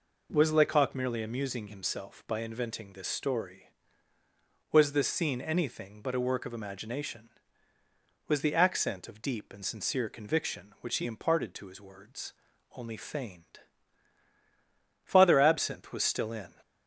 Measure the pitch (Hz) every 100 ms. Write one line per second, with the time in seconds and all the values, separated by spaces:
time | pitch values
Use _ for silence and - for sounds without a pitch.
0 | _ _ _ 156 156 156 151 151 135 135
1 | 127 117 110 123 135 120 104 101 92 -
2 | 98 - - 110 113 113 117 - 101 98
3 | 92 - 139 123 92 95 - _ _ _
4 | _ _ _ _ _ _ _ 156 143 143
5 | 139 - 160 123 160 170 139 - 98 104
6 | 110 127 123 127 120 117 104 98 110 131
7 | 143 110 113 _ _ _ _ _ _ _
8 | _ _ - 147 147 170 180 - - 95
9 | - 107 139 117 - 101 98 110 - 135
10 | 113 - 104 156 - - 101 - 120 -
11 | 120 110 - 165 110 - 98 92 98 95
12 | 104 - - _ _ _ _ - 117 110
13 | - 151 117 90 _ - _ _ _ _
14 | _ _ _ _ _ _ _ _ _ _
15 | - 185 185 143 147 160 - 90 - 87
16 | - - 110 113 90 - _ _